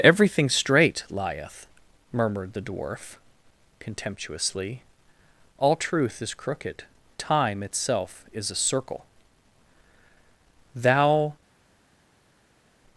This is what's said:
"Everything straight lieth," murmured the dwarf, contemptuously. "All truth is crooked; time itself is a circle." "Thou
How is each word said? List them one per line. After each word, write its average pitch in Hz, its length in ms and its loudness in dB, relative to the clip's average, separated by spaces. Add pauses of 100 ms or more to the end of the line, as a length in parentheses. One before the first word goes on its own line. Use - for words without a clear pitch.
"Everything 170 460 6
straight 135 640 4
lieth," 82 560 -8 (440)
murmured 104 420 -2
the 101 80 -6
dwarf, - 580 -10 (600)
contemptuously. 98 1000 -8 (760)
"All 143 180 4
truth 143 480 -2
is 110 100 -8
crooked; - 520 -10 (340)
time 117 420 0
itself - 720 -4
is 107 160 -6
a 95 60 -10
circle." - 500 -4 (1700)
"Thou 143 600 4 (1600)